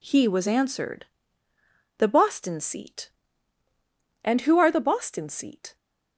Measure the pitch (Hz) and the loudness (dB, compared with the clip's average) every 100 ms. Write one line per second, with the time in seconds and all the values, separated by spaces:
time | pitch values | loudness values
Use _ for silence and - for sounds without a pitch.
0 | - 277 240 185 196 233 269 - 139 - | 2 2 4 0 0 0 -2 -4 -8 -10
1 | - _ _ _ _ _ _ _ _ _ | -18 _ _ _ _ _ _ _ _ _
2 | 214 285 415 - 185 160 - - - - | 2 4 2 -2 -8 -8 -8 -12 -14 -18
3 | - _ _ _ _ _ _ _ _ _ | -18 _ _ _ _ _ _ _ _ _
4 | _ _ - 240 285 339 330 330 226 440 | _ _ -2 0 4 4 4 2 0 -2
5 | - - 151 - - - - _ _ _ | -4 -10 -10 -12 -14 -16 -20 _ _ _
6 | _ | _